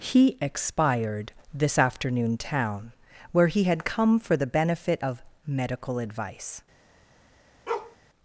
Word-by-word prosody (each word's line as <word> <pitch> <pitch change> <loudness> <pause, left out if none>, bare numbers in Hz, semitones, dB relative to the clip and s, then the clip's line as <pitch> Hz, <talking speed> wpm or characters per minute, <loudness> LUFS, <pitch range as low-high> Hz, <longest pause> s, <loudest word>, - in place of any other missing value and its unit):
He 260 +1 +6
expired 120 -7 -1 0.2
this 145 0 0
afternoon 120 -2 +2
town, 115 -3 -3 0.4
where 175 0 +7
he 195 +4 +2
had 170 -2 +1
come 225 0 +4
for 200 -7 +1
the 140 -3 -1
benefit 165 +4 0
of 130 -1 -5 0.2
medical 130 -2 -4
advice. 115 -1 -8
140 Hz, 110 wpm, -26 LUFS, 120-170 Hz, 0.4 s, where